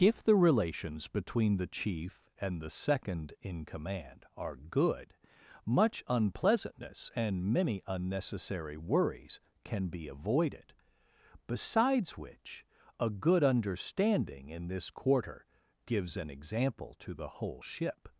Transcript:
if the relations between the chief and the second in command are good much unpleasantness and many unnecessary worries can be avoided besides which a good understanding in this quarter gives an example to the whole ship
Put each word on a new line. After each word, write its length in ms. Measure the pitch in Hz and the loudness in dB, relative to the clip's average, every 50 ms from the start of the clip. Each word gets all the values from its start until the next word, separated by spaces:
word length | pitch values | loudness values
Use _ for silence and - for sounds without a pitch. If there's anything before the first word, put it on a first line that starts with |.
if 220 | 180 208 - - - | 6 6 4 4 4
the 120 | - 214 | 6 6
relations 720 | 196 175 170 143 113 90 82 - - - 82 78 78 - | 8 8 8 8 6 4 2 -2 -4 -6 -4 -6 -6 -8
between 500 | - - 104 90 - - 120 110 107 101 | -4 -4 -4 -4 0 2 4 4 6 4
the 100 | 92 90 | 4 0
chief 600 | 85 - - - 104 92 80 82 92 - _ _ _ _ _ | -2 -4 -4 -2 -2 -2 -2 -4 -6 -8 _ _ _ _ _
and 200 | 101 98 90 80 | -4 -4 -4 -4
the 120 | 78 80 | -6 -8
second 640 | - - - - 147 135 - 104 90 82 78 76 - _ | -8 -6 0 0 0 0 0 -4 -4 -4 -4 -8 -10 _
in 260 | - 98 87 82 78 | -8 -6 -6 -6 -8
command 600 | - - 78 76 92 98 90 73 71 71 - - _ _ | -8 -8 -8 -4 -4 -4 -6 -6 -12 -18 -20 -20 _ _
are 220 | - 87 80 73 | -8 -8 -8 -8
good 560 | 69 73 85 - 135 165 170 - - 64 _ - _ _ _ _ _ - - - - _ | -8 -14 -2 2 2 2 2 0 -2 -8 _ -20 _ _ _ _ _ -20 -20 -20 -10 _
much 360 | 107 120 165 214 226 - - - - | 0 4 4 4 4 2 -4 -2 0
unpleasantness 1000 | 127 120 110 101 - - - 190 233 226 - - - - - - - - - - - | 2 2 2 2 0 2 2 4 4 2 -2 -8 -10 -10 -12 -12 -10 -12 -12 -6 -2
and 300 | - 117 107 98 90 90 | -2 0 0 0 0 2
many 380 | 98 117 165 190 147 107 95 _ | 2 2 2 2 0 -2 -4 _
unnecessary 920 | - 95 90 92 92 95 95 - - 107 92 - - 98 87 80 76 76 78 | -4 -4 -2 -2 -2 -2 -2 -4 -4 -8 -8 -6 -4 -4 -4 -4 -6 -8 -8
worries 640 | 82 87 120 180 175 104 71 62 65 - - - _ _ _ _ | -4 0 0 2 2 0 -2 -6 -12 -14 -14 -14 _ _ _ _
can 260 | _ - 117 101 95 87 | _ -6 -4 -2 -2 -2
be 200 | 82 85 78 71 | -4 -6 -8 -8
avoided 640 | 69 69 76 98 120 151 170 147 - - - _ _ _ _ _ _ _ _ _ _ _ _ - - - _ - | -10 -6 -2 0 2 2 2 0 -4 -8 -20 _ _ _ _ _ _ _ _ _ _ _ _ -20 -20 -20 _ -6
besides 680 | 120 117 - - - 226 233 269 269 254 185 - - | -6 -6 -4 0 2 2 4 4 2 0 0 -4 -8
which 480 | - 73 64 - _ _ - - - _ _ _ _ _ - _ - | -12 -12 -12 -14 _ _ -18 -18 -18 _ _ _ _ _ -20 _ -2
a 100 | 123 113 | -2 -2
good 320 | 107 98 95 156 185 175 | -2 0 2 4 4 6
understanding 1080 | 147 135 127 123 101 101 90 - - - - - 196 226 220 160 98 71 69 67 67 71 | 6 6 4 4 2 0 -2 -4 -6 -6 -2 0 2 4 4 2 0 -2 -6 -12 -10 -10
in 180 | 80 85 87 87 | -8 -6 -4 -4
this 200 | 92 92 - - | -4 -4 -4 -6
quarter 540 | _ - - 127 139 127 - - - - - _ _ _ _ _ _ _ _ | _ -2 2 2 2 2 2 -4 -12 -14 -18 _ _ _ _ _ _ _ _
gives 320 | - 120 104 92 85 - | 0 0 0 0 -2 -4
an 140 | 98 85 76 | -6 -6 -6
example 640 | 71 71 76 - 107 113 127 135 - - - - - _ | -8 -10 -8 -4 -2 0 0 0 -2 -6 -12 -12 -12 _
to 120 | - - | -10 -10
the 160 | 85 76 78 73 | -8 -6 -8 -8
whole 360 | - - 110 92 67 64 | -6 -6 -6 -6 -6 -8
ship 480 | - - - - 165 165 - _ _ - _ | -12 -14 -6 -4 -4 -4 -4 _ _ -20 _